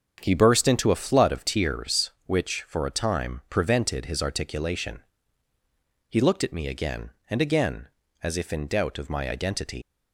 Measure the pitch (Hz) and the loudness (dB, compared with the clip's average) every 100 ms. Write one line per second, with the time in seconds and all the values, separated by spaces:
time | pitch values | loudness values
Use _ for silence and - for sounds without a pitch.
0 | _ - - 90 110 120 - 120 113 87 | _ -6 0 6 6 6 4 4 4 2
1 | - 135 92 69 - 110 82 58 - - | 4 4 4 2 -2 0 0 -2 -2 -2
2 | - _ - 92 - - - 85 69 - | -2 _ -2 0 0 -8 -6 -4 -2 -2
3 | 113 85 62 62 _ - 87 123 - 65 | -2 -2 -4 -8 _ 0 2 2 2 -4
4 | 78 73 73 - - 76 80 90 - - | -4 -4 -2 -4 -6 -4 -4 -4 -6 -10
5 | _ _ _ _ _ _ _ _ _ _ | _ _ _ _ _ _ _ _ _ _
6 | _ 113 139 190 - 82 71 65 76 58 | _ 2 2 2 -4 -4 -6 -4 -6 -6
7 | 57 _ _ 110 151 156 107 55 62 _ | -12 _ _ -4 0 2 0 -4 -16 _
8 | _ _ 82 85 82 80 73 104 80 - | _ _ -6 -4 -4 -6 -2 -2 -2 -6
9 | 69 73 67 60 92 101 - - - _ | -6 -6 -4 -4 -4 -4 -8 -12 -16 _
10 | _ | _